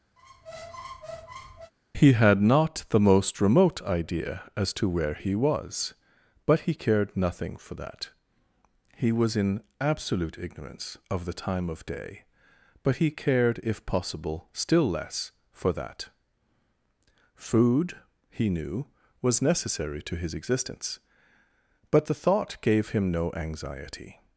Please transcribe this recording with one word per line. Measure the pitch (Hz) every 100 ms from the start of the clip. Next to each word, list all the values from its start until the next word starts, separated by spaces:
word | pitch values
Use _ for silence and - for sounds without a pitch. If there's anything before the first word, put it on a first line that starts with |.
| _ _ 1047 1077 640 659 659 1047 1047 1047 622 659 - - - - - _ _ -
He | 147
had | 117 110 101
not | 104 139 160 - -
the | 110
most | 101 95 - -
remote | 101 143 185 -
idea | - 87 80 85 - 85 -
as | - 95
to | - 101
where | 87 76
he | 76 98
was, | 101 139 113 85 - - - _ _ _ _
but | - 156
he | -
cared | - - 107 98
nothing | - 90 - 87
for | - -
that. | 87 78 - - _ _ _ _ _ _ _ _ -
He | 117
was | 113 117 110
in | 98 98 _ _
absolute | 143 151 - 98 82 -
ignorance | 90 - 69 - - - _
of | 95
the | 87
time | - - 92 90
of | 78
day, | - - 50 - _ _ _ _ _ _
but | - 127
he | 156
cared, | 147 - 127 120 117
if | 110 107
possible, | - 92 - 80 80 80 -
still | - - 170 127
less | 80 78 - - _ _
for | - 92
that. | 80 60 - - _ _ _ _ _ _ _ _ _ _ _ _
Food, | _ - 110 120 127 175 - _ _ _
he | - 110
knew, | 85 71 98 147 _ _ _
was | 123 113
necessary | 135 170 - - 76 73
to | - 85
his | 87
existence, | 80 - 131 - - - - _ _ _ _ _ _ _ _ _
but | 151 -
the | 151
thought | - 208 196 -
gave | - 107 104
him | 113 95
no | 82 85
anxiety. | - 80 78 69 67 71 - - - _